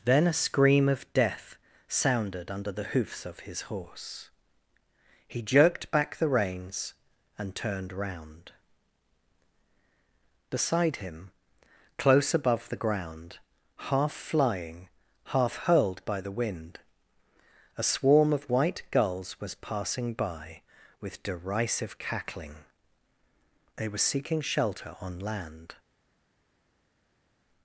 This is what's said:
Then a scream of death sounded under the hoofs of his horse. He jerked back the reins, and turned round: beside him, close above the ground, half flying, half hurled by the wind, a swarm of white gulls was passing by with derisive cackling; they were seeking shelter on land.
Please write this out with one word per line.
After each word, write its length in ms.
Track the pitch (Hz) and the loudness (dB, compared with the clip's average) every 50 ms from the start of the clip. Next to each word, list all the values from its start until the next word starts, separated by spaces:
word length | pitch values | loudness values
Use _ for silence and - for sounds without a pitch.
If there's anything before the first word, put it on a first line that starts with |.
| _ | _
Then 220 | 120 127 147 170 | 4 4 6 6
a 80 | 180 156 | 4 2
scream 560 | - - - - 139 139 139 139 143 139 139 | 0 -2 0 4 4 6 6 6 6 4 4
of 160 | 139 - - _ _ | 0 -2 -4 _ _
death 440 | 131 117 98 - - - - - _ _ _ _ _ _ | 2 2 2 0 -6 -16 -20 -20 _ _ _ _ _ _
sounded 640 | _ - - - 139 127 117 107 98 95 90 85 - | _ -4 0 2 2 2 2 0 -2 -4 -6 -8 -6
under 200 | 98 101 98 101 | -8 -6 -6 -4
the 200 | 92 104 101 - | -4 -4 -6 0
hoofs 340 | - 131 107 - - - - | 0 0 0 0 -6 -10 -10
of 140 | 90 87 - | -12 -12 -12
his 220 | - - 87 - | -14 -10 -10 -10
horse. 680 | - - 110 98 87 - - - - - - - - - _ _ _ _ _ _ _ _ _ _ _ _ _ _ _ _ _ _ _ | -8 -6 -8 -8 -8 -10 -14 -14 -14 -12 -14 -14 -16 -18 _ _ _ _ _ _ _ _ _ _ _ _ _ _ _ _ _ _ _
He 140 | _ - 120 | _ -8 -6
jerked 480 | 110 - 123 139 151 175 175 - - - | -4 4 8 8 8 8 4 0 -8 0
back 280 | - 151 147 - - | 0 0 0 0 -2
the 100 | - 160 | -2 0
reins, 680 | 147 135 117 101 92 92 90 90 92 - - - - - _ _ _ _ _ _ _ _ | 2 4 2 2 2 -2 -6 -8 -8 -8 -10 -10 -10 -12 _ _ _ _ _ _ _ _
and 180 | - 104 95 92 | -8 -8 -6 -6
turned 360 | - - 113 98 95 95 92 | -4 -4 -2 -2 -4 -6 -6
round: 600 | 92 95 101 98 92 82 80 78 78 82 85 - - _ _ _ _ _ _ _ _ _ _ _ _ _ _ _ _ _ _ _ _ _ _ _ _ _ _ _ _ _ _ _ _ _ _ _ _ _ _ _ | -6 -6 -4 -4 -6 -8 -12 -14 -18 -18 -20 -20 -20 _ _ _ _ _ _ _ _ _ _ _ _ _ _ _ _ _ _ _ _ _ _ _ _ _ _ _ _ _ _ _ _ _ _ _ _ _ _ _
beside 480 | - 127 - - - 170 175 165 139 | -4 -2 0 0 2 2 2 2 0
him, 340 | - 101 90 78 80 95 95 _ _ _ _ _ _ _ _ - _ _ _ _ | -2 -8 -10 -10 -10 -14 -16 _ _ _ _ _ _ _ _ -20 _ _ _ _
close 340 | - - 139 131 143 135 - | 2 6 6 6 6 6 4
above 380 | - 156 131 127 120 110 - - | 0 2 4 4 2 2 0 -8
the 120 | 120 107 | -8 -2
ground, 580 | - 110 104 98 87 82 80 80 82 90 - - _ _ _ _ _ _ _ - - - | 0 0 0 0 -2 -6 -8 -12 -14 -14 -16 -20 _ _ _ _ _ _ _ -14 -4 0
half 200 | 139 135 147 147 | 0 0 0 0
flying, 760 | - - - - - 156 139 120 104 90 85 80 80 87 92 - _ _ _ _ _ _ _ | -4 -10 -8 0 2 4 4 4 2 -2 -6 -8 -10 -14 -16 -18 _ _ _ _ _ _ _
half 300 | - - 135 127 117 - - - | -2 2 2 2 2 0 -4 2
hurled 380 | - 175 156 113 98 92 - _ | 4 6 6 6 4 0 -4 _
by 160 | - 104 98 | -4 -4 -4
the 100 | 92 98 | -4 -4
wind, 480 | 98 113 120 110 92 82 80 85 87 - _ _ _ _ _ _ _ _ _ _ _ _ _ _ _ - _ _ _ | -2 -2 -2 -2 -2 -6 -10 -14 -16 -18 _ _ _ _ _ _ _ _ _ _ _ _ _ _ _ -20 _ _ _
a 80 | - 113 | -4 -2
swarm 480 | - - - - 135 143 151 151 151 | -2 -2 2 6 8 8 8 8 6
of 180 | 151 139 - - | 2 0 0 0
white 340 | 123 127 147 175 180 - - - | 2 2 2 2 0 -4 -12 0
gulls 480 | - 131 110 95 90 92 92 - - _ | 2 2 2 2 0 -4 -8 -10 -10 _
was 160 | 104 95 - | -10 -10 -10
passing 580 | _ - - 110 104 98 - - - 120 120 113 | _ -8 -6 -4 -4 -4 -4 -4 -4 -4 -4 -2
by 480 | - 110 92 85 78 78 82 85 - _ _ _ - - - _ _ | -2 -2 -4 -4 -8 -12 -14 -16 -18 _ _ _ -20 -20 -20 _ _
with 240 | - 98 - - _ | -10 -10 -10 -8 _
derisive 720 | 101 90 85 85 95 98 110 120 117 - - 117 101 - | -8 -8 -6 -4 -2 -2 0 0 -2 -2 -4 -6 -8 -8
cackling; 680 | _ - - 117 104 - - - 95 80 76 76 78 - _ _ _ _ _ _ _ _ _ _ _ _ _ _ _ _ _ _ _ _ _ _ | _ -8 -6 -6 -6 -6 -8 -12 -12 -12 -12 -14 -18 -20 _ _ _ _ _ _ _ _ _ _ _ _ _ _ _ _ _ _ _ _ _ _
they 100 | - 110 | -6 -6
were 240 | 107 101 101 - - | -4 -2 -2 -2 0
seeking 300 | - 139 135 - 160 156 | 0 -2 -2 -2 -4 -2
shelter 540 | 143 - - 151 123 107 92 - - 85 80 - | -2 -2 0 2 2 0 -2 -6 -12 -14 -12 -8
on 160 | 95 92 90 | -8 -6 -6
land. 560 | 87 98 104 110 101 87 80 80 80 82 82 - - _ _ _ _ _ _ _ _ _ _ _ _ _ _ _ _ _ _ _ _ _ _ _ _ _ _ _ _ _ _ _ _ _ _ _ _ | -4 -4 -4 -4 -4 -6 -8 -12 -16 -18 -18 -20 -20 _ _ _ _ _ _ _ _ _ _ _ _ _ _ _ _ _ _ _ _ _ _ _ _ _ _ _ _ _ _ _ _ _ _ _ _